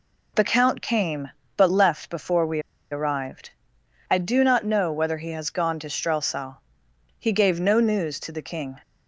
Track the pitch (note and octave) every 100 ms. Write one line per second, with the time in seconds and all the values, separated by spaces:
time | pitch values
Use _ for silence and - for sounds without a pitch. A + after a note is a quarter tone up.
0 | _ _ _ - G#3 A#3+ B3+ - - A#3
1 | F3 D3+ C#3 _ _ - F#3 F#3+ F#3+ D#3
2 | - E3 - F3 D#3+ D#3 - _ _ D3
3 | D3 C#3+ C3+ - - _ _ _ _ _
4 | _ F#3 F3+ B3+ C4 B3+ G#3+ G#3+ F3 D3+
5 | D#3+ D#3 E3 D#3+ D3+ - E3 D#3+ D3+ -
6 | E3+ D#3 - C#3+ C3+ C3+ _ _ _ _
7 | _ _ A3+ G3+ G3 E3+ F3+ A3 A3+ G#3+
8 | D#3+ C#3+ - D#3 - E3 C3+ C3+ _ _